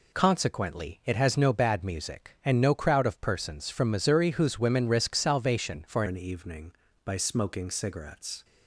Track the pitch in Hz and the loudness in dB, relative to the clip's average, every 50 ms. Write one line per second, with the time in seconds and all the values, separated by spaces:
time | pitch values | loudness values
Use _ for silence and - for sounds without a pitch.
0 | _ _ _ - - 190 185 - - 123 - - 101 85 - 85 80 73 90 _ | _ _ _ 2 4 4 4 4 0 -2 -2 -2 -6 -4 -4 -8 -10 -10 -10 _
1 | _ - 113 110 135 135 - - 143 139 117 107 123 113 107 95 82 95 85 78 | _ -2 0 2 2 2 4 4 4 4 4 4 2 2 2 0 -2 -6 -6 -6
2 | - - - - _ - _ _ _ 143 131 120 123 139 143 - - 170 147 139 | -8 -10 -12 -12 _ -20 _ _ _ 2 2 4 4 4 2 2 2 2 4 4
3 | 127 117 - _ - - 98 - - - 76 73 - - - - 135 113 110 95 | 2 0 -2 _ -4 -4 -4 -2 -4 -8 -10 -10 -10 -10 -2 0 0 0 0 2
4 | - 143 151 165 170 175 - - 165 135 - 107 117 117 123 127 127 113 117 117 | 2 4 4 4 4 2 2 2 0 0 2 0 0 2 2 2 2 2 2 2
5 | - - - - - 156 143 139 113 135 120 110 - - 82 76 78 - - 120 | 0 0 -2 -2 0 2 0 2 2 0 0 0 -2 -6 -8 -10 -12 -4 -2 -2
6 | 107 98 92 92 90 92 90 85 - 90 78 78 78 85 _ _ _ _ _ _ | 0 0 -2 -4 -6 -6 -8 -8 -8 -12 -12 -12 -14 -16 _ _ _ _ _ _
7 | _ - 98 92 - - - 120 107 92 - 98 90 90 - - - 101 85 82 | _ -6 -4 -2 -4 -2 0 0 0 0 -2 -6 -6 -4 -6 -4 -6 -6 -6 -8
8 | 76 73 71 _ - - - - - _ _ _ _ | -12 -14 -16 _ -12 -12 -12 -12 -16 _ _ _ _